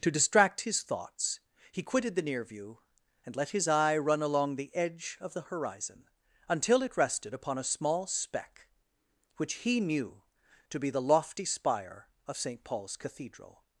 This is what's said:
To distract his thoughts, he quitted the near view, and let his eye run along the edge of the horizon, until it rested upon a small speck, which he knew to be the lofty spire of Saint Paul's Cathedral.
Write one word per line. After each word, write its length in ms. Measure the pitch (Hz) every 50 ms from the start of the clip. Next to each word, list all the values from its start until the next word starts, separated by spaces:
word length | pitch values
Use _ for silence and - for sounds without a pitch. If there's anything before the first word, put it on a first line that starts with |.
To 100 | - 175
distract 500 | 143 151 - - - 214 196 - - -
his 200 | - 233 202 -
thoughts, 580 | - - - 92 87 - _ - - - - - _ _ _ _ - -
he 120 | - 185 -
quitted 320 | - - 262 247 233 180
the 60 | 180
near 220 | 160 147 135 123 113
view, 360 | - 107 104 101 104 113 _ _ _ _ _ _ _ _ _ _
and 100 | - -
let 140 | 131 147 -
his 180 | - 202 170
eye 300 | 160 156 151 156 156 156
run 240 | 156 139 151 151 151
along 340 | 151 147 147 143 143 143 139
the 200 | 131 139 - -
edge 420 | 175 175 170 165 165 - - - -
of 120 | 190 180 -
the 80 | 180
horizon, 680 | - - 185 165 143 110 95 101 - - 95 - - _ _ _ _ _ _ _ _ -
until 320 | 175 156 - - 240 262
it 160 | 262 247 -
rested 360 | - 147 123 - - - - 120
upon 240 | 131 - 143 135
a 60 | 131 131
small 440 | - - - 156 147 160 180 190
speck, 600 | 185 - - - - - - - - _ - - _ _ _ _ _ _ _ _ _ _ _ _ _ _
which 180 | - 160 151 -
he 240 | - - 233 247 240
knew 440 | 208 165 151 147 120 95 - - _ _ _ _ _ _ - _ _ _
to 80 | - 147
be 100 | 135 139
the 120 | 120 139
lofty 440 | 127 135 151 160 151 - - - 190
spire 640 | - - - - 143 120 104 95 90 87 101 - _ _ _ _
of 100 | - 143
Saint 260 | - - 139 120 117 _
Paul's 340 | - 127 107 98 95 -
Cathedral. 680 | - - 139 - - 139 110 - - 92 92 - _ _ _ _ _